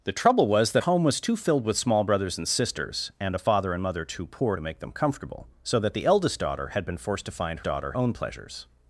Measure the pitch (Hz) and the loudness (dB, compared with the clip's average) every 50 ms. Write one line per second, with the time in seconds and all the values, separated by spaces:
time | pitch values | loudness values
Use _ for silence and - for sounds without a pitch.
0 | _ 101 95 - - 233 254 240 151 104 104 107 113 107 - 127 - 175 180 175 | _ -4 -4 4 6 6 8 8 6 6 6 4 4 4 2 2 2 4 2 4
1 | 170 147 123 - - - 233 208 - 180 151 143 113 110 104 - - 123 110 104 | 4 2 2 0 0 -2 -2 0 2 2 2 2 2 0 -2 0 2 4 4 4
2 | 104 101 104 95 98 92 - - 82 - - - 123 - - 80 71 - - - | 4 4 2 2 2 -2 -4 -4 -4 -2 0 0 -2 -2 -2 -6 -6 -6 -6 -8
3 | - - _ _ 101 95 90 - - 120 107 101 95 95 87 87 95 92 87 85 | -8 -10 _ _ -4 -4 -4 0 2 2 2 2 2 -2 -4 -2 -2 -4 -4 -4
4 | 80 - - - 87 - - - 135 113 98 87 78 80 80 - - - - - | -6 -8 -8 -10 -10 -12 -6 -2 -2 -2 0 -2 -4 -8 -8 -8 -12 -12 -4 -2
5 | 151 147 139 - - 65 - - - - _ _ _ - - 117 101 104 - 110 | -2 -2 -2 -4 -10 -12 -12 -14 -16 -20 _ _ _ -2 0 0 0 0 -2 0
6 | - 156 190 208 180 139 - - 87 71 71 69 71 67 - 104 85 - 87 82 | 2 4 4 4 4 0 -2 -2 -2 -4 -2 -4 -6 -4 -4 -4 -4 -4 -8 -6
7 | - 104 101 95 - - - - 90 82 82 71 - 87 71 69 69 69 69 127 | -4 -4 -4 -4 -6 -10 -6 -4 -4 -4 -4 -4 -4 -4 -4 -2 -4 -4 -4 -2
8 | 127 120 - - - 58 - 57 - - - - - _ _ _ _ | -2 -2 -2 -4 -6 -8 -8 -12 -16 -16 -16 -16 -18 _ _ _ _